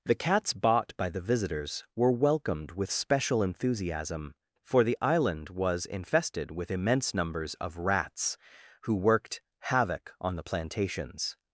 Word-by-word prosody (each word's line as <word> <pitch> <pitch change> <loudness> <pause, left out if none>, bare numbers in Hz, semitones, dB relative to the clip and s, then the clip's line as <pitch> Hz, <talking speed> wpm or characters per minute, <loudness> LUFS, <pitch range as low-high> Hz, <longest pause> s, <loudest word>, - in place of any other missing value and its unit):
The 120 - +3
cats 200 +4 +2
bought 115 +4 +3
by 90 - -1
the 95 +2 -6
visitors 95 -9 -1
were 125 +2 +5
welcomed 125 - +1
with 95 +2 -4
special 135 -5 +2
enthusiasm, 85 - -3 0.3
for 125 -2 +5
the 120 +2 0
island 95 - +2
was 90 -1 -1
infested 95 -3 -1
with 85 +4 -7
immense 115 +8 +2
numbers 80 -5 -2
of 85 -1 -6
rats, 95 +3 0 0.5
who 110 - +1
worked 110 +3 +2 0.2
havoc - - 0
on 90 -1 -2
the 80 - -8
plantations. 85 +4 -3
95 Hz, 140 wpm, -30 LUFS, 85-120 Hz, 0.5 s, were